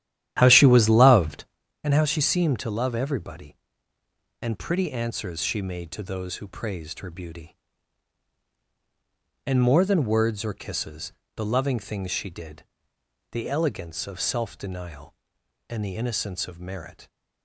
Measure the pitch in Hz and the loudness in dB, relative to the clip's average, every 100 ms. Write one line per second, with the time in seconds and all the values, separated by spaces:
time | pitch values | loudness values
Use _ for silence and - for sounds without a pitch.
0 | _ _ _ - 123 - 139 123 110 113 | _ _ _ 4 6 10 10 8 8 8
1 | 131 113 80 - - _ _ _ 147 143 | 10 8 4 -6 -20 _ _ _ 0 2
2 | 151 - - 180 170 123 113 107 127 113 | 2 0 0 0 2 0 -2 -2 -2 -2
3 | 139 127 87 78 73 - _ _ _ _ | -2 -4 -6 -12 -16 -20 _ _ _ _
4 | _ _ _ _ 117 110 - 180 180 127 | _ _ _ _ -6 -6 -4 -2 -2 -2
5 | 117 - 95 85 - 107 95 87 85 - | -6 -6 -8 -6 -4 -4 -4 -6 -8 -10
6 | 95 95 92 - 104 - 110 92 78 - | -6 -6 -6 -8 -10 -8 -6 -6 -8 -10
7 | 92 85 87 80 80 _ _ _ _ _ | -10 -10 -10 -12 -16 _ _ _ _ _
8 | _ _ _ _ _ _ _ _ _ _ | _ _ _ _ _ _ _ _ _ _
9 | _ _ _ _ - 131 123 147 185 190 | _ _ _ _ 0 2 4 4 4 2
10 | 113 110 113 107 107 - - - - 76 | 2 2 2 0 -6 -6 -8 -8 -8 -12
11 | - _ _ - 104 123 135 123 - 104 | -14 _ _ -6 -2 0 0 -4 -4 -6
12 | 92 - 95 87 80 76 _ _ _ _ | -4 -6 -8 -10 -12 -14 _ _ _ _
13 | _ _ _ 117 117 143 165 101 87 - | _ _ _ -8 -4 -2 -2 -4 -10 -10
14 | - 90 - 120 113 - 98 90 90 71 | -10 -6 -4 -2 -4 -6 -8 -6 -8 -12
15 | - _ _ _ _ _ _ 113 104 92 | -16 _ _ _ _ _ _ -4 -4 -2
16 | 120 113 104 92 - 87 90 95 78 - | -4 -4 -6 -6 -8 -8 -8 -8 -10 -16
17 | - _ _ _ | -20 _ _ _